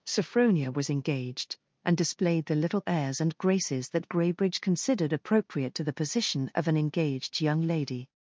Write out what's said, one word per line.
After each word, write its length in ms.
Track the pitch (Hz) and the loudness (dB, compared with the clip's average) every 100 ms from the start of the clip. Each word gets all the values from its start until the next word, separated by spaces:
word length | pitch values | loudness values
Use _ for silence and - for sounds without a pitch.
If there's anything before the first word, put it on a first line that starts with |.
Sophronia 640 | - - 180 240 240 170 131 | -4 -4 0 2 4 4 2
was 180 | 135 139 | -2 -2
engaged, 680 | 143 135 139 123 127 - - _ _ | -2 -2 -4 -4 -8 -10 -12 _ _
and 140 | - 165 | 0 2
displayed 480 | 170 - 180 165 | 0 0 2 2
the 100 | 151 | 0
little 280 | 151 165 208 - | 0 0 -2 0
airs 340 | 151 135 135 | -2 0 0
and 180 | 160 - | -2 0
graces 520 | 185 190 - 131 127 | 0 2 0 -4 -2
that 180 | 170 - | -4 -2
Graybridge 520 | 175 170 175 190 - | 0 0 2 -2 0
considered 520 | - 175 - 247 156 | 0 0 0 0 2
appropriate 640 | 151 - 220 - 147 127 - | 0 2 0 2 -4 -4 -2
to 80 | |
the 80 | 151 | -4
position 580 | - 151 240 - 139 135 | -2 -2 -2 -2 -2 -2
of 140 | - 160 | 0 2
an 80 | 156 | 2
engaged 640 | 151 170 156 131 - - | 2 0 -2 -2 -6 -2
young 220 | 156 156 | 0 2
lady. 480 | 165 165 135 127 127 _ | 0 0 -2 -6 -10 _